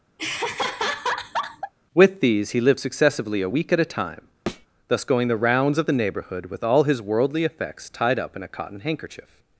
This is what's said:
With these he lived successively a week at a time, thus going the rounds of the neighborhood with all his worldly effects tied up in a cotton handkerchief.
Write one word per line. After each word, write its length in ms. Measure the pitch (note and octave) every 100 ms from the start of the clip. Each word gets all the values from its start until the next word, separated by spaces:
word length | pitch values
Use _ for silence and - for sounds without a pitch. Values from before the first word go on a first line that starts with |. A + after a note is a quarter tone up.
| _ _ D#4 - A4+ - - - A#4+ - B4+ - - - - - - _ _
With 280 | D#3 F#3+ G3
these 320 | B2+ G#2 G2+
he 80 | A#2+
lived 200 | B2 C3+
successively 600 | B2+ - D3+ - G#2+ G#2
a 80 | F#2
week 240 | C3 E3+
at 80 | E3
a 60 |
time, 380 | D#3+ - F2+ D#2 _ _ - - _ _ _
thus 160 | A#2+
going 240 | - B2 B2
the 80 |
rounds 420 | A2+ A#2 B2+ C#3 D3
of 120 | D3+
the 60 |
neighborhood 540 | B2+ G#2 E2 - F2+ F2+
with 160 | F#2+
all 200 | A2+ C3+
his 180 | C#3+ B2+
worldly 440 | G2+ G#2+ C#3 D#3
effects 440 | E3 - D#2+ - -
tied 300 | - A#2+ B2+
up 180 | E2+ G2
in 60 |
a 60 | F#2
cotton 320 | - E2 G2
handkerchief. 600 | B2+ D#3+ - - _ _ _